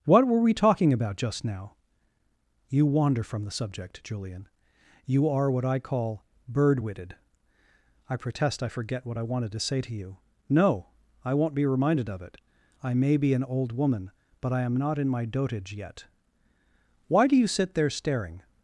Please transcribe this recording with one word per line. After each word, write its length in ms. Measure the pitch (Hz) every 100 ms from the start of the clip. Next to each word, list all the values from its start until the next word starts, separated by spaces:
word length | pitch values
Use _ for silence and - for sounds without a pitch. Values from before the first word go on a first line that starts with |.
What 220 | - 208
were 160 | 262 233
we 120 | 226
talking 360 | - 214 196 160
about 240 | 120 110
just 300 | 95 117 -
now? 280 | 117 95 98 _ _ _ _ _ _ _ _ _ _
You 180 | 135 147
wander 380 | 147 147 120
from 180 | 107 110
the 80 | 104
subject, 500 | - 110 - 90 -
Julian; 420 | - 107 95 92 98 _ _ _ _ _
you 240 | - 135 151
are 220 | 135 139
what 140 | 127
I 160 | 127 131
call 420 | - 131 113 110 _ _ -
bird 320 | 120 143 135
witted. 380 | 110 95 90 - _ _ _ _ _ _ _ _ -
I 80 |
protest 460 | 127 123 - 147 -
I 60 | 120
forget 400 | - 110 127 120
what 100 | 117
I 60 |
wanted 280 | 113 123 113
to 60 | 110
say 220 | - 135
to 140 | 123
you. 220 | 110 92 95 _ _ _
No, 340 | 143 196 104 - _ _ _
I 80 | 127
won't 220 | 139 156
be 100 | 139
reminded 440 | 143 131 143 160 110
of 120 | 95
it. 160 | 90 - _ _ _ _
I 100 | 127
may 240 | 123 135 147
be 180 | 143
an 100 | 127
old 260 | 131 131 127
woman, 400 | 117 143 113 92 _ _ _
but 120 | 127
I 100 | 127
am 140 | 123 123
not 220 | 143 147
in 100 | 135
my 160 | 123
dotage 480 | 117 135 135 113 95
yet! 340 | 104 95 - - _ _ _ _ _ _ _ _ _ _
Why 220 | 170 269
do 80 | 269
you 100 | 220
sit 280 | - 185
there 160 | - 151
staring? 520 | - - 131 90 85 _ _